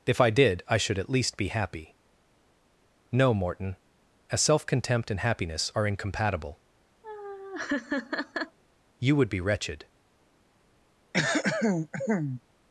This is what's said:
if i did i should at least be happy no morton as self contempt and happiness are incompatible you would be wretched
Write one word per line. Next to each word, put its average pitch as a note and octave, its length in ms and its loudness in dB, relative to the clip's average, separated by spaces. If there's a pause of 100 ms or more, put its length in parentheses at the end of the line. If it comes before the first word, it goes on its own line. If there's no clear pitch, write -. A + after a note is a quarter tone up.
if B2 140 2
i B2 100 8
did A2 380 4
i A#2 100 2
should G#2 200 0
at F#2+ 120 -4
least C3 280 0
be F#2+ 120 -2
happy F2+ 460 -4 (1160)
no B2+ 220 6
morton F#2+ 440 -2 (520)
as A2+ 120 -2
self D3+ 240 4
contempt A#2+ 460 0
and G2 80 -2
happiness E2+ 560 -2
are G#2+ 120 2
incompatible F#2+ 760 -2 (2500)
you C3+ 160 2
would C3 140 2
be F#2+ 100 -4
wretched F2+ 460 -4 (2750)